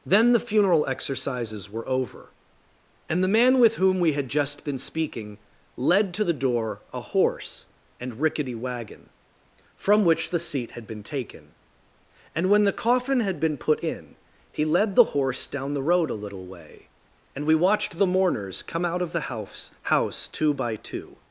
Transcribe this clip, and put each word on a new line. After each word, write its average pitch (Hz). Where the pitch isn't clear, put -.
Then 214
the 240
funeral 190
exercises 120
were 110
over, 131
and 175
the 185
man 247
with 233
whom 185
we 170
had 139
just 139
been 139
speaking 113
led 175
to 208
the 170
door 120
a 123
horse 123
and 120
rickety 143
wagon, 117
from 214
which 165
the 170
seat 123
had 113
been 107
taken, 104
and 180
when 208
the 202
coffin 254
had 196
been 151
put -
in 101
he 151
led 185
the 208
horse 135
down 143
the 139
road 165
a 107
little 95
way, 82
and 147
we 160
watched 175
the 190
mourners 160
come 175
out 175
of 160
the 160
house 110
house 127
two 156
by 120
two. 85